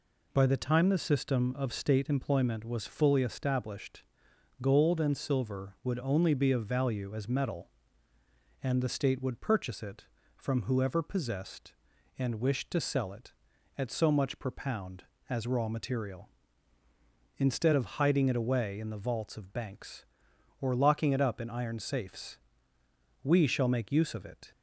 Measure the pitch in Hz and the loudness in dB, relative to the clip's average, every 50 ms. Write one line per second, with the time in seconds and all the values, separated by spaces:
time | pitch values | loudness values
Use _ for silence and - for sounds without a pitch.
0 | _ _ _ _ _ _ _ 135 135 127 135 127 - - 156 160 175 190 196 175 | _ _ _ _ _ _ _ 2 4 4 2 0 0 2 4 4 4 4 2 0
1 | - - 147 131 - - 139 123 123 123 127 139 139 120 - - - - 135 131 | 2 0 0 0 2 0 2 2 2 0 0 -2 -4 -4 -4 -4 2 4 4 4
2 | 135 - 147 131 - - 139 135 127 120 113 107 110 117 120 113 - - - - | 4 2 -2 -2 0 0 2 2 2 0 -2 -4 -6 -6 -6 -6 -6 -8 -2 2
3 | 156 143 143 135 127 117 - - - 143 135 127 107 113 101 101 - - - - | 4 4 4 4 2 0 -4 -4 -4 -2 -2 -2 -4 -6 -10 -10 -12 -14 -18 -20
4 | _ _ _ _ _ _ _ _ _ _ _ - 120 135 135 143 156 165 175 160 | _ _ _ _ _ _ _ _ _ _ _ -2 2 4 6 6 6 4 4 2
5 | 156 147 143 - - - 143 131 123 104 104 95 95 98 - _ _ 127 120 123 | 2 0 0 -2 0 0 0 0 0 -2 -6 -8 -8 -10 -14 _ _ -4 -4 -2
6 | - 135 139 160 175 165 151 127 139 135 131 120 110 101 123 127 131 127 110 101 | 0 2 2 4 4 4 4 4 2 2 2 2 0 -2 -2 0 0 0 0 -2
7 | 98 98 107 110 104 107 123 135 139 113 87 87 - _ _ _ _ _ _ _ | -4 -4 -6 -8 -4 -2 0 0 0 -2 -4 -8 -12 _ _ _ _ _ _ _
8 | _ _ _ _ _ _ _ _ _ _ _ _ - 131 127 127 123 123 - - | _ _ _ _ _ _ _ _ _ _ _ _ -2 0 2 2 0 0 -2 0
9 | - 135 131 131 127 127 120 _ - - 220 214 - - 113 - 110 101 95 - | 2 2 2 2 -2 -4 -4 _ 0 0 0 0 0 -6 -8 -8 -10 -10 -12 -14
10 | - _ _ _ _ _ _ _ - - 131 123 95 104 131 127 127 131 127 165 | -20 _ _ _ _ _ _ _ -2 0 0 0 2 2 2 2 2 2 0 -2
11 | 160 - - 190 143 117 104 92 95 - - - _ - _ _ _ _ _ _ | -4 -2 -4 -4 -2 -2 -4 -6 -6 -10 -14 -18 _ -20 _ _ _ _ _ _
12 | _ _ _ - 131 123 117 104 117 135 139 - - _ - 170 - - - 135 | _ _ _ -6 -4 -4 -2 0 0 -2 -2 -2 -6 _ -4 -4 -4 -2 -2 -4
13 | 107 92 98 110 - - _ _ _ _ _ _ _ _ _ - 135 123 - - | -4 -4 -8 -14 -16 -20 _ _ _ _ _ _ _ _ _ -6 -6 -6 0 2
14 | 165 156 151 143 139 131 - _ - 131 - - - 135 120 104 92 92 92 92 | 4 4 4 4 2 0 -2 _ -6 -6 -6 -4 -6 -4 -4 -4 -6 -8 -12 -14
15 | - _ _ _ _ - 127 117 104 120 127 123 113 110 113 113 - - 131 117 | -16 _ _ _ _ -4 -4 -2 -2 0 0 0 0 -2 -4 -6 -4 -4 -4 -4
16 | 107 101 92 87 - _ _ _ _ _ _ _ _ _ _ _ _ _ _ _ | -4 -6 -10 -12 -16 _ _ _ _ _ _ _ _ _ _ _ _ _ _ _
17 | _ _ _ _ _ _ _ _ 139 135 - - - 160 151 139 120 - - - | _ _ _ _ _ _ _ _ 0 2 2 4 2 4 4 4 0 -2 -2 2
18 | 143 143 139 139 135 131 123 120 113 117 131 127 113 101 98 104 110 110 110 104 | 2 4 4 4 2 2 2 0 0 0 0 0 0 -2 -4 -6 -6 -6 -8 -6
19 | 98 123 120 113 107 - - 110 98 95 _ 123 113 101 101 - - - - - | -4 -4 -4 -4 -4 -8 -10 -12 -12 -8 _ -8 -8 -8 -12 -14 -16 -18 -18 -18
20 | - _ _ _ _ _ _ _ _ _ _ _ 135 131 127 123 139 147 147 - | -20 _ _ _ _ _ _ _ _ _ _ _ -4 -2 2 4 4 4 4 4
21 | 160 143 135 135 143 123 - - 117 117 110 120 123 117 117 110 - - - 131 | 2 2 4 4 2 0 0 -4 -6 -6 -4 -4 -4 -4 -4 -6 -6 -4 -4 -4
22 | 98 92 - - - - - _ _ _ _ _ _ _ _ _ _ _ _ _ | -4 -6 -12 -14 -16 -16 -16 _ _ _ _ _ _ _ _ _ _ _ _ _
23 | _ _ _ _ - 135 170 185 160 127 - - 131 123 123 120 107 - 139 151 | _ _ _ _ 0 2 4 4 4 2 2 0 0 0 0 -2 -2 0 0 0
24 | 165 - - 101 87 90 - _ - - _ _ | 0 0 -4 -10 -12 -12 -18 _ -20 -20 _ _